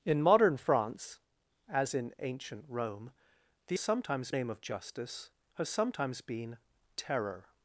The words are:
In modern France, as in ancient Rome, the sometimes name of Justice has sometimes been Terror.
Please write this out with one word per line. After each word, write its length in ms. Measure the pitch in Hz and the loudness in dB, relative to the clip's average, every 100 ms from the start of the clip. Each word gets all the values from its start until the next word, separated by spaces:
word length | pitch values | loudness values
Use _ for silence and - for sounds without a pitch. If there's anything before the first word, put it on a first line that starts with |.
In 200 | - 151 | 2 4
modern 340 | 156 214 208 139 | 8 8 8 4
France, 600 | - 131 107 - - - _ _ _ _ - | 4 4 4 -6 -14 -16 _ _ _ _ -4
as 220 | 139 139 | -2 0
in 180 | 139 120 - | -2 -4 -6
ancient 460 | 139 127 - 107 123 | -8 -6 -10 -12 -8
Rome, 440 | 120 113 101 117 _ _ _ _ _ - | -4 -4 -6 -14 _ _ _ _ _ -6
the 120 | 180 | -4
sometimes 520 | - 233 240 135 123 | 0 -2 0 -4 -2
name 180 | 135 123 | -2 -2
of 120 | 107 | -6
Justice 720 | - 101 - - 120 - - _ _ | -6 -8 -8 -8 -8 -10 -14 _ _
has 140 | - 160 | -6 -4
sometimes 520 | - 240 226 135 123 | 0 0 0 -2 -2
been 360 | - 113 117 117 _ _ _ | -6 -6 -6 -12 _ _ _
Terror. 560 | - - 135 104 90 - _ | -14 -2 0 0 -4 -14 _